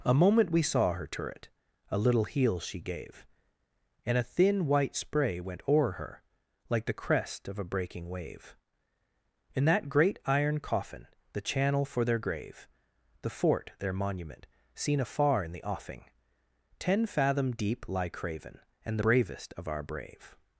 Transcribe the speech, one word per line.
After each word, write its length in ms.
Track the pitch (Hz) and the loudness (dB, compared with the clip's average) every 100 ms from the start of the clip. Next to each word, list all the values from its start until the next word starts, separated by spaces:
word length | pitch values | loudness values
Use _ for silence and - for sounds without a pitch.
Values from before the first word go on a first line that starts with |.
A 120 | 131 | 4
moment 340 | 131 185 226 180 | 6 8 6 4
we 140 | 165 | 2
saw 300 | 151 127 95 | 2 2 2
her 120 | 90 | 0
turret, 440 | 76 - 73 - - _ _ _ _ | -4 -4 -6 -8 -18 _ _ _ _
A 80 | 101 | 2
little 260 | 117 120 | 4 2
heel 360 | 107 143 123 90 | 0 2 2 0
she 200 | - 90 | -6 -8
gave, 480 | 87 85 57 - - _ _ _ _ _ _ _ | -8 -8 -10 -16 -20 _ _ _ _ _ _ _
And 140 | - 123 | -2 -2
a 140 | 120 | 0
thin 340 | - 190 202 | 2 4 4
white 300 | 151 143 143 | 2 2 0
spray 440 | - - 151 131 87 | -4 -2 0 0 -2
went 220 | 90 87 - | -6 -6 2
o'er 240 | 151 120 | 4 2
her, 320 | 90 80 - _ _ _ _ _ | -2 -10 -12 _ _ _ _ _
Like 180 | 117 - | -2 0
the 120 | 113 | -6
crest 480 | - 143 - - - | 0 0 0 -10 -8
of 120 | 101 | -6
a 100 | 90 | -4
breaking 400 | 95 90 87 85 | -2 -4 -8 -8
wave; 460 | 92 76 50 - - _ _ _ _ _ _ _ _ _ | -8 -8 -12 -18 -20 _ _ _ _ _ _ _ _ _
In 120 | - | 0
that 240 | 143 170 143 | 2 2 2
great 280 | 139 175 - | 2 2 0
iron 340 | - 139 147 151 | -2 0 0 -2
coffin, 460 | - 107 - - - _ _ | -2 -4 -4 -14 -16 _ _
The 80 | 131 | -8
channel 440 | - 135 139 139 | -4 0 0 0
for 180 | 143 - | 0 0
their 160 | 120 117 | 0 0
grave, 480 | 98 80 50 - - _ _ _ _ _ | -2 -4 -8 -16 -20 _ _ _ _ _
The 80 | 117 | -8
fort 420 | - 170 107 - - | 2 2 2 -2 -6
their 160 | 98 | -4
monument 540 | 95 101 95 80 64 - _ _ | -2 -2 -4 -8 -14 -18 _ _
(Seen 260 | - - 143 | -6 -2 0
afar 440 | 123 - 147 117 | 0 0 2 2
in 80 | 82 | 0
the 100 | 85 | -6
offing), 440 | 104 98 - 62 - _ _ _ _ _ _ _ | -6 -6 -8 -12 -14 _ _ _ _ _ _ _
Ten 260 | - 202 | 0 2
fathom 460 | 226 - 139 139 135 | 2 2 2 2 0
deep 360 | 120 104 120 - | 0 -2 -2 -4
lie 220 | 92 90 | -2 -4
Craven 500 | - 87 78 - - _ _ | -4 -6 -6 -10 -18 _ _
And 160 | - 110 | -4 0
bravest 520 | 107 123 98 - - - | 4 4 2 -6 -12 -10
of 100 | 82 | -6
our 160 | 76 | -6
brave. 540 | 73 76 58 - - - _ | -6 -8 -10 -16 -20 -20 _